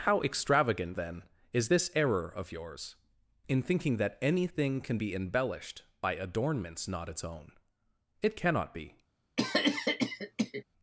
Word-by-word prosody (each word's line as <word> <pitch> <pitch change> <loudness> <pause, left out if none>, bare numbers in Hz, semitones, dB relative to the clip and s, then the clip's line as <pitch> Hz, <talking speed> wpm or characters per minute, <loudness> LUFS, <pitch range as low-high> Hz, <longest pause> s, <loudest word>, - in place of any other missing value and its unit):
How - - +4
extravagant, 90 0 +3
then, 85 0 -7 0.2
is 120 -2 +2
this 175 +3 +5
error 130 - +3
of - - -9
yours, - - -9 0.5
in 130 -1 +4
thinking 160 -5 +1
that 100 -2 0
anything 150 -2 +2
can 130 -3 -2
be 105 -2 -2
embellished 95 -1 -2 0.2
by - - +1
adornments 95 - -2
not 85 -3 -5
its 80 +1 -6
own. 80 -2 -11 0.7
It 215 +1 +2
cannot 175 -1 +1
be. - - -12
115 Hz, 125 wpm, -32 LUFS, -, 0.7 s, this